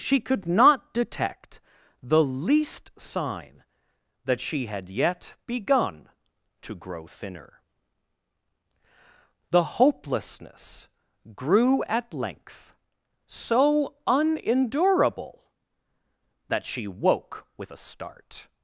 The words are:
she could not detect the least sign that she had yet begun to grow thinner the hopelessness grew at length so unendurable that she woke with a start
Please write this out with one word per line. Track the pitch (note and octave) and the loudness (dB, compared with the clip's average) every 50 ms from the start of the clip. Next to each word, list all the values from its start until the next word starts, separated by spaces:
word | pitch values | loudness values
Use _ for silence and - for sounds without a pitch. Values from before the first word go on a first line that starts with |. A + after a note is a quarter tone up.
she | - - C#4 B3 | 0 0 0 0
could | - - C4 G3+ - | 2 0 -2 -2 0
not | E3 F3 G3+ B3 C#4+ C#4+ A3+ _ _ _ | 0 4 6 6 6 6 4 _ _ _
detect | A#3 - - - - A#2+ F#2+ - _ - _ - - _ _ _ _ _ _ _ _ | -4 -2 -2 -2 -4 -4 -4 -4 _ -20 _ -20 -20 _ _ _ _ _ _ _ _
the | - B2 D3+ D#3+ D3+ | -2 2 4 4 4
least | C3+ C3 C3 D3+ G#3 D4 D4+ D4+ - - - - - _ | 2 0 -2 0 2 2 2 2 0 -8 -12 -14 -18 _
sign | - - - - F#3 D#3 C3 G#2 F2 D2 C2+ C2+ - _ _ _ _ _ _ _ _ _ _ _ _ _ | -16 -14 -6 -6 -4 -4 -4 -6 -8 -10 -14 -20 -20 _ _ _ _ _ _ _ _ _ _ _ _ _
that | B2+ B2+ B2 | -2 -2 -2
she | - - E3+ C#3+ B2+ | -2 -6 -6 -6 -6
had | G#2+ G#2+ G2 F#2+ F#2 | -4 -6 -8 -8 -8
yet | F#2+ A2 C#3+ E3+ F3+ _ - - - _ _ | -4 0 0 0 -2 _ -14 -18 -18 _ _
begun | - A#3+ B3 G3 - C#4 B3+ E3 G2+ D#2+ D2+ B1 - _ _ _ _ _ _ _ _ _ _ | -8 -8 -8 0 0 2 2 2 -2 -6 -10 -20 -20 _ _ _ _ _ _ _ _ _ _
to | - - G#2+ | -12 -12 -10
grow | F2 - F#2 F2+ E2 D#2+ | -10 -8 -8 -8 -8 -10
thinner | E2+ - - - G2 F#2 D#2+ - - _ _ _ _ _ _ _ _ _ _ _ _ _ _ _ _ _ _ _ _ _ _ _ _ _ _ _ _ _ _ _ - _ _ _ _ _ _ _ _ | -12 -14 -12 -10 -10 -10 -12 -14 -18 _ _ _ _ _ _ _ _ _ _ _ _ _ _ _ _ _ _ _ _ _ _ _ _ _ _ _ _ _ _ _ -20 _ _ _ _ _ _ _ _
the | E3+ F3 E3 | 2 2 2
hopelessness | D3 - - B3 D4 C#4+ - - C#3+ C3+ A2 - - - - E2+ - - - - - - - - _ _ _ _ _ _ _ _ A#2+ G#2 | 2 2 4 4 4 4 0 -4 -4 -4 -4 -4 -8 -14 -14 -16 -20 -18 -16 -16 -16 -16 -16 -20 _ _ _ _ _ _ _ _ -20 -14
grew | - C3 C#3+ F3+ A3 A#3+ B3+ C4+ C4+ - | -8 0 2 4 4 4 4 2 0 0
at | - - A#3+ A#3 _ E3 | -2 -4 -4 -4 _ -6
length | C#3 A#2+ G2 D#2+ _ _ - - - - - _ _ _ _ _ _ _ _ _ _ _ | -6 -6 -6 -6 _ _ -20 -20 -20 -20 -20 _ _ _ _ _ _ _ _ _ _ _
so | _ - - - - A#3 A#3+ C#4 D4 D4 D4+ C#4+ - _ _ _ | _ -14 -12 -2 0 4 4 4 4 4 2 0 0 _ _ _
unendurable | - A#3+ C#4+ D#4 D#4+ D#4+ - - - B3 C4 C4 A3+ A3 C#4+ F4+ G4 G4 C#4+ D3 A#2 - - D#2+ C#2+ - _ _ _ _ _ _ _ _ _ _ _ _ _ _ _ _ _ _ _ _ _ _ _ | 2 2 4 4 2 0 0 0 0 2 2 0 0 0 2 2 2 4 4 4 2 2 -2 -12 -12 -14 _ _ _ _ _ _ _ _ _ _ _ _ _ _ _ _ _ _ _ _ _ _ _
that | B2 G#2+ - | -4 -4 -4
she | - - C3 G#2+ G2+ | -6 -8 -8 -8 -8
woke | F2+ G2 C#3 F3+ C3+ - - _ - - - _ _ - | -8 0 2 2 2 2 -2 _ -16 -16 -16 _ _ -12
with | G2 - | -12 -12
a | D2+ | -12
start | - - - - _ E2+ E2+ - - _ _ - - - _ _ _ | -16 -16 -18 -14 _ -12 -12 -12 -18 _ _ -18 -18 -18 _ _ _